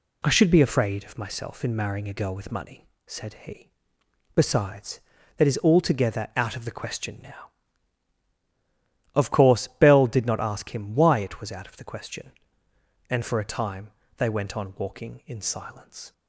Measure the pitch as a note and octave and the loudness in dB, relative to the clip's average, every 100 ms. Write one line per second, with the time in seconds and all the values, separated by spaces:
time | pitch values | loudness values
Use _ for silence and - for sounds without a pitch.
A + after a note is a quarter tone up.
0 | _ _ D3+ - F#3+ E3+ C3 - G#2 G2 | _ _ 0 4 6 6 6 2 -2 -4
1 | - - G2 - - - B2 A2 G#2 G2+ | -10 -12 -10 -10 -12 -6 -4 -2 -4 -4
2 | G2+ G2 G2 F#2+ - G#2 - - _ _ | -8 -6 -6 -6 -8 -10 -10 -18 _ _
3 | _ - - - - - _ _ _ _ | _ -12 -12 -14 -16 -16 _ _ _ _
4 | _ _ _ - D3 A#2+ F#2+ G2+ - - | _ _ _ 2 2 0 -2 -10 -16 -18
5 | _ _ _ - C#3+ C3 E3 E3+ - C3 | _ _ _ 2 2 4 4 4 4 0
6 | A#2+ A2 A2 - A2+ A#2+ A#2 - A2+ - | 0 -2 -4 -4 -4 -6 -10 -10 -10 -8
7 | - G#2 - - - _ _ _ _ _ | -12 -14 -18 -20 -20 _ _ _ _ _
8 | _ _ _ _ _ _ _ _ _ _ | _ _ _ _ _ _ _ _ _ _
9 | _ C#3+ C3+ - C3+ A#2+ - _ D3 C#3 | _ -2 0 6 6 6 -2 _ 8 8
10 | B2+ B2+ A#2 A2 A2+ G2+ - A#2 G#2 A2+ | 6 0 0 -2 -4 -6 -8 -10 -4 2
11 | E3 B2 G2 - G2+ F#2 F#2 - B2 G#2 | 4 4 -2 -10 -12 -12 -14 -18 -14 -14
12 | - - C3+ _ _ _ _ _ _ _ | -12 -16 -16 _ _ _ _ _ _ _
13 | _ B2 - A2+ G#2 - G#2+ F#2+ G#2 _ | _ -6 -2 -4 -4 -4 -4 -6 -14 _
14 | _ _ A#2+ G#2+ G2 A2 G2 - G2 - | _ _ -2 -2 -4 -6 -8 -8 -8 -8
15 | A#2 A#2+ - A2 - F#2 - - _ - | -14 -14 -14 -10 -8 -8 -12 -18 _ -20
16 | - _ | -20 _